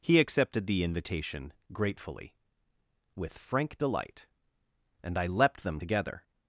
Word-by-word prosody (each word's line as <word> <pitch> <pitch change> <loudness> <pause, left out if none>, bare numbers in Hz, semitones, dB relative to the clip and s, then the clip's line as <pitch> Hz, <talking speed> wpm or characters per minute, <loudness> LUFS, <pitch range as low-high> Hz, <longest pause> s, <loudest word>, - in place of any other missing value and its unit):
He 170 0 +7
accepted 130 -8 +4
the 95 -3 +1
invitation 80 -4 -4 0.2
gratefully, 100 -2 -5 0.8
with - - -7
frank 140 +4 -2
delight, 145 -2 -3 0.8
and 90 0 -5
I 90 -1 +1
leapt 105 +6 +3
them 80 -5 -4
together. - - -2
95 Hz, 120 wpm, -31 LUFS, 85-135 Hz, 0.8 s, He